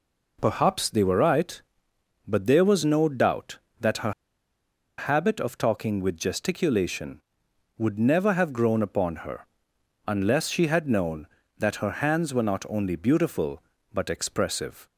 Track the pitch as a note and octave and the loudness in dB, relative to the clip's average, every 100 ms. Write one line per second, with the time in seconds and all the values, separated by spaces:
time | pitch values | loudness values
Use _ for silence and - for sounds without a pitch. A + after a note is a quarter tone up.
0 | _ _ _ _ A#2 - D#3+ - - A2 | _ _ _ _ -2 2 0 0 -2 0
1 | F#2+ F#2 D#3+ C#3+ F3 - _ _ _ _ | 2 4 4 2 -2 -10 _ _ _ _
2 | _ _ - G2+ G2 D3 F#3+ G3 D3+ D3+ | _ _ -4 -2 4 6 6 4 2 2
3 | D#3 B2+ G#2+ - - - _ _ A2 - | 2 2 2 2 -8 -20 _ _ -2 0
4 | A2+ - _ _ _ _ _ _ _ - | -6 -6 _ _ _ _ _ _ _ -12
5 | - D3 F#3+ G#3+ A#2+ - A#2+ G#2+ A2 G2+ | -2 0 0 -2 -6 0 0 0 -2 -2
6 | F#2 E2+ F#2+ - - F3 E3+ G#2+ F2 - | -2 -2 -6 -4 -6 -2 0 0 0 -4
7 | C#2+ C2 _ _ _ _ _ - A2 G2+ | -10 -14 _ _ _ _ _ -4 -4 2
8 | A#2+ E3 G#3 F3+ F3 A#2+ A#2 A2 G#2 G2+ | 2 4 2 0 -2 0 0 2 0 0
9 | F2 E2 D2+ A#1 - _ _ _ _ _ | -2 -4 -10 -12 -16 _ _ _ _ _
10 | - G2+ G2 C#3+ - - E3 E3 D3 G#2+ | -4 0 2 0 0 0 2 0 2 0
11 | E2+ D#2+ D2+ _ _ _ G#2+ - G#2 - | 0 -6 -12 _ _ _ -4 -2 -6 -2
12 | D3 D#3+ D#3+ B2+ A2 F#2+ - G#2+ G2 E2 | -2 0 0 -2 0 -2 -4 -4 -4 -2
13 | G#2 D#3+ E3 - D2+ C#2+ _ _ _ G2 | 0 2 0 -2 -4 -6 _ _ _ -6
14 | F2+ E2+ - - F2+ - C2+ - - | -4 -6 -4 -2 -2 -2 -8 -12 -20